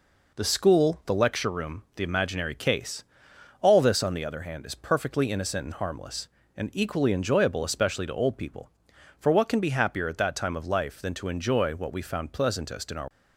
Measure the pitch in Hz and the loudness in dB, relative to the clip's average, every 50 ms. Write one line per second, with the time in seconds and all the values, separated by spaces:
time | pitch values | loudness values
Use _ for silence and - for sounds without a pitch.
0 | _ _ _ _ _ _ _ - 110 - - - - 196 185 165 151 156 165 - | _ _ _ _ _ _ _ -4 -2 -2 -2 4 6 6 8 8 6 4 2 -2
1 | _ - 98 98 117 120 - - - 107 87 87 80 78 80 87 - _ _ - | _ -2 2 2 2 2 2 -2 -4 -4 -4 -4 -6 -6 -8 -10 -14 _ _ -6
2 | 98 87 90 92 95 90 92 90 85 78 73 - - 139 110 71 - - - - | -4 0 0 0 0 0 -2 -4 -4 -4 -6 -2 0 0 0 0 -4 -10 -12 -12
3 | - _ _ _ _ - - - - - - _ - 190 - 175 135 123 104 - | -14 _ _ _ _ -20 -20 -20 -20 -20 -12 _ 6 6 6 8 6 6 4 2
4 | 110 95 90 82 78 76 76 78 82 87 82 76 - 69 - - - - 165 151 | 0 -2 -2 -4 -4 -6 -6 -8 -8 -8 -10 -10 -10 -12 -14 -14 0 0 0 0
5 | - 143 - 147 139 110 104 98 95 - - 95 69 76 85 - 104 87 80 52 | 0 -2 0 0 0 0 0 -2 -2 -2 -4 -4 -6 -6 -6 -6 -6 -6 -6 -8
6 | 50 - - - - _ _ _ _ _ _ - 110 - - 190 214 208 - 165 | -12 -10 -10 -10 -12 _ _ _ _ _ _ -8 -8 -6 -2 -2 -2 0 0 2
7 | 143 120 98 90 90 98 135 196 208 113 - 82 80 82 - - 107 92 - - | 2 4 2 2 2 2 2 4 4 2 2 -2 -4 -4 0 0 0 0 0 -4
8 | 92 78 73 80 120 135 - - 85 69 - - - _ _ _ _ _ _ - | -6 -6 -2 -2 -2 -2 -2 -4 -10 -10 -10 -14 -18 _ _ _ _ _ _ -20
9 | - - _ _ - 147 156 196 226 - - 220 190 156 131 135 117 104 - 95 | -20 -20 _ _ 2 4 4 4 4 4 0 0 0 0 2 2 0 0 0 -2
10 | 87 82 80 - 107 92 - - - 92 85 82 80 87 98 95 82 73 - - | -4 -4 0 0 -2 -2 0 -2 -4 -2 -4 -4 -2 0 0 0 0 -2 -8 -8
11 | - 92 85 - - 92 87 87 87 113 131 120 95 78 78 82 90 67 69 92 | -6 -6 -6 -4 -6 -4 -4 -2 0 0 2 2 2 0 -2 -4 -6 -6 -6 -8
12 | - - - 82 80 78 - - 135 127 101 98 80 - - - - - 80 80 | -6 -4 -6 -6 -6 -6 -4 -2 -2 0 0 -4 -6 -8 -8 -10 -10 -10 -8 -8
13 | 69 65 _ _ _ _ _ | -8 -10 _ _ _ _ _